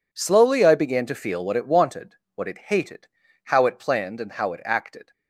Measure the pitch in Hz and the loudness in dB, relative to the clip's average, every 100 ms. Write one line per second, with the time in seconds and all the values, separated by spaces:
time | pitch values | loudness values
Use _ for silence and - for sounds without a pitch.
0 | _ - - 202 247 269 170 151 143 127 | _ -12 2 4 4 4 4 4 2 -2
1 | 120 139 110 90 92 113 127 170 147 - | -4 -8 -6 -6 -4 -4 0 0 0 -4
2 | - _ _ - - - - 202 - - | -18 _ _ -10 -10 -10 -4 -4 -4 -16
3 | _ _ _ _ - 135 127 - - 123 | _ _ _ _ 0 2 2 0 -4 -2
4 | 92 113 107 - 104 85 - 113 - - | -2 -8 -12 -6 -6 -6 -4 -4 -4 -20
5 | - _ | -20 _